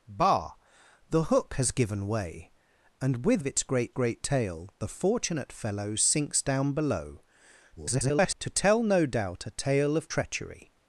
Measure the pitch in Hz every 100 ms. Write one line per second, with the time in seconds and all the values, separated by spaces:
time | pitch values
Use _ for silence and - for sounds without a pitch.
0 | - 101 185 127 78 - _ _ - _
1 | _ 160 160 262 - - 123 - 110 104
2 | 98 110 90 82 - _ _ _ _ _
3 | 131 120 147 247 139 - - 127 117 -
4 | 120 - - 139 104 82 90 _ 107 -
5 | 180 247 - 160 - - 110 101 104 107
6 | - 156 147 - - 135 139 139 151 95
7 | 73 71 _ _ - - _ - 78 127
8 | 123 139 285 - 113 - 185 226 220 190
9 | 147 117 98 85 - - 139 139 147 156
10 | - - 120 - 90 - - _